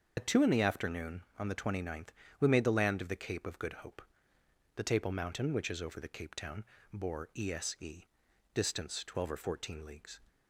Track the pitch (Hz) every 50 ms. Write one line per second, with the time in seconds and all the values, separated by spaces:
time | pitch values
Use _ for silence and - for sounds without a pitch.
0 | _ _ _ - - - - 247 294 247 143 113 104 101 - - - 87 85 85
1 | 82 82 85 90 - _ _ - 104 101 95 - - 107 95 92 90 85 80 78
2 | - - _ - - - - _ 143 139 135 127 117 120 110 110 104 101 98 95
3 | 92 90 95 - - - 95 87 - - - - - 82 - - - 87 _ -
4 | - _ _ _ _ _ _ _ _ _ _ _ _ _ _ - 117 - 120 107
5 | - 95 95 95 87 90 92 - 123 151 151 110 80 - 90 82 87 80 - -
6 | 76 80 - - 87 78 - - - 78 78 104 107 _ - - - _ - 104
7 | 95 90 82 76 80 - _ - 104 95 85 82 - - - _ - 80 76 87
8 | - _ _ _ _ _ _ _ _ _ _ - 104 - - - 82 - - -
9 | - - - 95 87 80 76 - - - 82 - - - 87 76 76 76 73 76
10 | - - - - - _ _ _ _